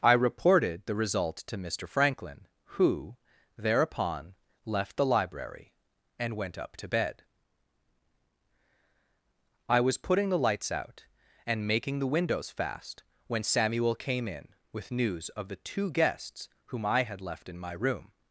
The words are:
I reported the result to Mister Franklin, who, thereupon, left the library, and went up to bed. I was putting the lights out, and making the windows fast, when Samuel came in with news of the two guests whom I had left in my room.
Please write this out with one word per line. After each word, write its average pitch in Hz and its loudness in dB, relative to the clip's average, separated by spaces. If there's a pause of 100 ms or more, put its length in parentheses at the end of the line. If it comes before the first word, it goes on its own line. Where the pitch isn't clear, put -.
I 120 8
reported 120 4
the 110 -2
result 98 0
to - -8
Mister 90 -6
Franklin, 110 0 (160)
who, 107 0 (380)
thereupon, 104 0 (320)
left 101 -2
the 143 4
library, 87 -2 (440)
and 117 -4
went 95 -6
up - -10
to - -12
bed. 107 -2 (2500)
I 120 4
was 127 2
putting 190 0
the 185 0
lights 110 0
out, - -8 (420)
and 110 -2
making 127 0
the 135 0
windows 131 0
fast, - -6 (220)
when 113 -2
Samuel 117 2
came 123 -4
in 78 -8 (220)
with - -8
news 113 -2
of 98 -8
the 98 -6
two 196 -4
guests - -2 (180)
whom 113 -6
I 120 2
had 98 -8
left 87 -8
in 87 -10
my 87 -8
room. 90 -4 (180)